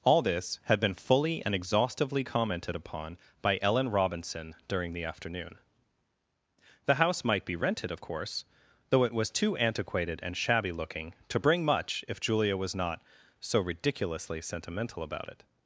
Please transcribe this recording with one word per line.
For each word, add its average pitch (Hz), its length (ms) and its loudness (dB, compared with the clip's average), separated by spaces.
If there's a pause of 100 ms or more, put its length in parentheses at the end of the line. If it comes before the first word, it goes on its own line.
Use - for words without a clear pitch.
All 147 200 6
this 90 400 -2
had 107 160 4
been 98 160 2
fully 151 500 2
and 104 80 0
exhaustively 123 680 0
commented 107 540 -2
upon 80 420 -10 (240)
by 98 200 2
Ellen 120 280 2
Robinson 87 680 -2 (140)
during 87 240 -2
the 85 100 -4
afternoon. 82 520 -8 (1300)
The 139 100 6
house 165 300 0
might 107 200 4
be 87 120 -4
rented, 92 340 -2
of 85 120 -8
course - 440 -8 (440)
though 131 140 6
it 113 100 2
was 113 160 0
too 214 280 0
antiquated 92 680 0
and 90 140 -4
shabby 107 340 2
looking 80 420 -6 (140)
to - 140 -2
bring 165 240 4
much 120 420 0
if 104 140 -6
Julia 110 340 2
was 95 180 -2
not 85 280 -2 (400)
"so - 180 2
ridiculously 85 840 -2
sentimental 87 640 -6
about 76 240 -8
it." - 160 -16 (220)